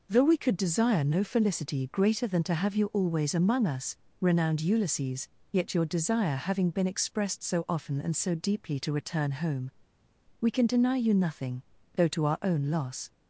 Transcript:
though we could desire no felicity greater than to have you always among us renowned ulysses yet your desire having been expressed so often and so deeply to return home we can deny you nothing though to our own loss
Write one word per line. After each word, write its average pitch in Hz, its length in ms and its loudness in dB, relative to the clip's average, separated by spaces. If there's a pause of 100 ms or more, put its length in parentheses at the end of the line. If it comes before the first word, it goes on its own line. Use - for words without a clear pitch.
though 226 180 4
we 320 120 6
could 208 200 0
desire 196 460 2
no 156 200 2
felicity 170 640 -2
greater 214 400 0
than 175 160 0
to 170 120 0
have 190 200 -2
you 208 120 2
always 165 460 0
among 202 340 2
us 131 300 -4 (220)
renowned 165 420 2
ulysses 156 680 -2 (220)
yet 180 220 -2
your 170 120 2
desire 170 500 0
having 185 360 0
been 190 160 0
expressed - 560 -4
so 170 260 -2
often 147 320 -2
and 165 140 -2
so 175 200 -2
deeply 165 460 -4
to 151 120 -4
return 147 380 -2
home 135 400 -4 (680)
we 226 120 2
can 247 140 2
deny 247 300 2
you 226 180 2
nothing 135 480 0 (340)
though 175 120 4
to 151 180 0
our 151 160 2
own 151 280 0
loss 143 400 -4 (200)